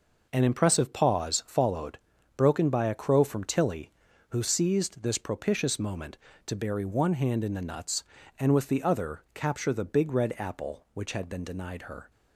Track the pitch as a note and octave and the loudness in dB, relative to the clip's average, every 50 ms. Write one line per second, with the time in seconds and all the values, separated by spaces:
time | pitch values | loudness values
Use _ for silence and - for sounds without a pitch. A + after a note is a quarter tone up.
0 | _ _ _ _ _ _ - C3 B2+ B2 B2 - E3 E3 - - C3 - - - | _ _ _ _ _ _ 0 2 2 2 4 4 4 4 4 4 2 0 2 2
1 | D#3 C3+ G#2 F2 D#2+ E2 D#2+ - - - - D3+ C3 A2 F2+ D#2+ D2+ - - - | 4 4 4 2 -2 -2 -4 -4 -4 -2 0 2 2 2 0 -4 -8 -10 -12 -16
2 | _ _ _ _ _ _ _ - C3 C#3+ D3+ - E3+ D3 C3 A#2+ A#2 A2+ G#2+ - | _ _ _ _ _ _ _ 4 4 4 6 4 2 2 2 2 0 0 -2 -2
3 | - - C#3 C#3 C#3+ - - G#2 F#2+ - - - D#3+ A2+ E2+ D#2+ - - _ _ | 0 4 6 6 4 4 0 -6 -6 -2 0 0 2 0 -2 -6 -12 -14 _ _
4 | _ _ _ _ _ _ - A#2+ A#2 - - - E3+ F3+ G3 G2 - - - - | _ _ _ _ _ _ -4 -2 0 0 0 2 2 2 2 0 0 -2 -8 -6
5 | A2 A#2 A2+ - _ - G#2+ - - - G#2 - - C#3 - - G#2 G#2 F#2+ E2 | -4 -2 -2 -2 _ -4 -6 -2 0 0 0 2 0 -2 0 -2 -4 -4 -4 -6
6 | D#2 D2+ - _ _ - - - _ - A2+ G2 A2 G#2 G#2 G2+ G2 G2 F#2+ B2+ | -8 -10 -14 _ _ -20 -20 -16 _ -8 -6 -4 -2 -2 -2 -2 -2 -2 0 2
7 | D3+ F3+ F3+ B2+ C#3 B2+ A#2+ A2+ G#2+ G#2 G2+ F#2+ F2+ E2+ D#2+ D#2 - - - - | 2 2 2 2 0 0 0 0 -2 -2 -2 -4 -4 -6 -8 -10 -8 -6 -6 -6
8 | - _ - - - - _ - C3+ C3+ C#3+ C#3 C3 - C3+ C3 C#3 E3+ F#3 G#2+ | -6 _ -20 -20 -20 -20 _ 0 2 4 4 4 4 2 -2 0 2 0 0 0
9 | F2 D2+ D#2 - _ _ _ - - D3+ C#3+ - - D3 B2 G#2+ G2+ F2+ - C#3+ | -2 -6 -6 -10 _ _ _ -4 -4 -2 -2 -2 -2 -2 -2 -2 -4 0 2 2
10 | D#3+ D#3 B2+ B2+ A#2+ A2+ - - G#2 F#2 F2 - D#2 D2 D2 - _ _ _ G2+ | 2 4 2 2 2 2 -2 -4 -6 -6 -6 -6 -8 -8 -8 -10 _ _ _ -8
11 | G2+ - - A2 F2+ F2 F#2+ F2+ F2+ - F2 F#2 F2+ F2+ F2+ F2 - - C#2 C2 | -6 -4 -4 -6 -6 -4 -6 -8 -6 -6 -6 -8 -6 -8 -8 -10 -10 -12 -12 -14
12 | - _ _ _ _ _ _ | -14 _ _ _ _ _ _